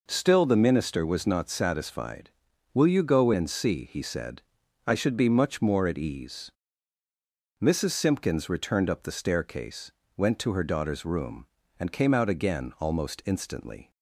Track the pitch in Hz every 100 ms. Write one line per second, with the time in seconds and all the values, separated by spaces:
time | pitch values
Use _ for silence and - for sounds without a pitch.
0 | - - - 185 156 110 117 127 - 87
1 | 82 87 - 90 82 - 95 76 - -
2 | 57 55 - _ _ _ _ 123 160 185
3 | 151 135 120 98 80 - 120 76 - 76
4 | - - 58 64 _ _ _ _ - 117
5 | 151 117 120 117 143 - 107 98 92 76
6 | 78 69 62 - - _ _ _ _ _
7 | _ _ _ _ _ _ 117 175 90 -
8 | 160 147 - 80 - 87 - 104 90 85
9 | - - - 85 - - 57 - - _
10 | _ - 101 110 120 95 82 80 78 71
11 | 82 85 64 57 64 _ _ _ 85 -
12 | 139 127 110 82 98 78 64 - 78 82
13 | 73 - - 95 - - 55 52 - _